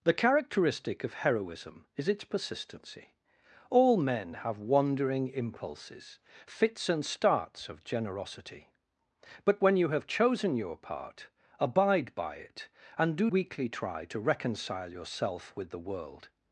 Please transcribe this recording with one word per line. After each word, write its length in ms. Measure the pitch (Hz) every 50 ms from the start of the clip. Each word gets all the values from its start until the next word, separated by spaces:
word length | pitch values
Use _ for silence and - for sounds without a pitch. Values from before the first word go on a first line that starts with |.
| _
The 100 | 170 170
characteristic 880 | - - 240 269 302 - _ - 202 175 147 123 - - 120 98 - -
of 100 | 120 -
heroism 720 | - - 151 123 107 98 87 82 - - - 87 - - _ _
is 140 | - 147 180
its 140 | 208 202 -
persistency. 880 | _ - 196 - - - - - - - - - - - - - _ _ _ _ _ _ _ _ _ - - - _
All 280 | - 247 254 254 240
men 360 | 190 143 131 123 110 95 85 82
have 240 | - - 117 107
wandering 680 | 104 104 110 135 143 143 143 139 135 139 131 135 135 131
impulses, 920 | 127 - 139 120 113 - - - 82 76 - - - - - - - - _ _ _ - - -
fits 420 | - - - 220 226 226 - - -
and 160 | 175 156 143
starts 640 | - - - - 202 156 113 85 - - - - -
of 140 | 80 - _
generosity. 840 | - - 117 113 101 92 101 92 - - - - - - - - _ _ _ _ _ _ _ _ _ _ _ - - - - _
But 160 | 202 196 -
when 160 | 196 190 196
you 120 | 185 175 151
have 180 | 151 143 -
chosen 480 | - - - 226 254 254 - - 185 139
your 200 | 117 101 85 80
part, 540 | - - - 80 67 64 55 - - - - _ _ _ _ _ -
abide 560 | 143 131 117 190 196 196 196 180 135 - _
by 220 | - 85 78 73
it, 300 | 71 - - _ - - - _ _ - - -
and 180 | - 160 165 160
do 140 | 151 214 226
weakly 420 | 175 190 180 - - - 131 113
try 340 | - - 117 95 85 80 82
to 160 | - - 110
reconcile 720 | 107 143 143 - - 127 107 - - - 101 92 92 90
yourself 640 | 87 90 87 - - - 127 101 90 87 - - -
with 140 | - 95 85
the 80 | - 87
world. 500 | 85 95 98 90 80 71 69 - - - _ _ _ _